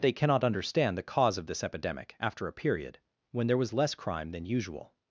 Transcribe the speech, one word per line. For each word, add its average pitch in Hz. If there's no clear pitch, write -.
They 135
cannot 139
understand 107
the 95
cause 113
of 87
this 87
epidemic 80
after 107
a 80
period 80
when 120
there 123
was 123
less 139
crime 80
than 85
usual. 92